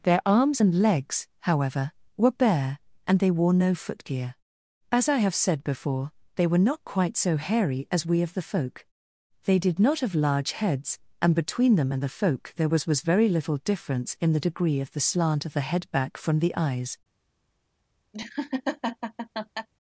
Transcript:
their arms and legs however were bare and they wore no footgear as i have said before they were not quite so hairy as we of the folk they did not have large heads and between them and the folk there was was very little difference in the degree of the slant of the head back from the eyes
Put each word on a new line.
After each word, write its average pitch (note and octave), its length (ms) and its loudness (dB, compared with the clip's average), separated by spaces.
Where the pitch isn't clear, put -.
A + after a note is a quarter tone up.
their F3+ 220 2
arms B3 380 4
and F#3 200 4
legs F3 460 0
however C#3 500 0
were A#3+ 140 4
bare D3 480 0
and F#3+ 140 2
they F#3+ 120 4
wore E3+ 220 2
no F#3 220 2
footgear B2+ 600 -8
as A#3+ 160 2
i C#4+ 80 2
have G3+ 180 0
said D#3 260 -2
before C3+ 520 -4
they F3 100 2
were F3 180 4
not C#4+ 200 -2
quite F#3 320 -2
so E3+ 180 0
hairy D3 560 -2
as E3+ 160 -2
we E3+ 160 2
of E3+ 100 -6
the F#3 80 -6
folk C#3+ 440 -6
they F#3 160 2
did E3+ 180 0
not B3+ 220 2
have F#3+ 160 -4
large C#3+ 380 0
heads D3 460 -4
and E3+ 140 4
between A#3+ 400 2
them C3+ 160 0
and C3+ 100 -4
the C3+ 80 -2
folk - 460 -2
there D#3+ 140 0
was D#3 180 0
was D#3 140 0
very G3+ 260 2
little E3 300 0
difference C3+ 640 -4
in E3 100 2
the D#3 80 2
degree D#3+ 400 -2
of C3+ 140 -6
the D3+ 80 -6
slant D#3+ 440 0
of D#3 80 -8
the C3+ 140 -2
head F3 240 -4
back C3+ 260 -2
from D#3 220 0
the E3+ 160 0
eyes B2+ 440 -4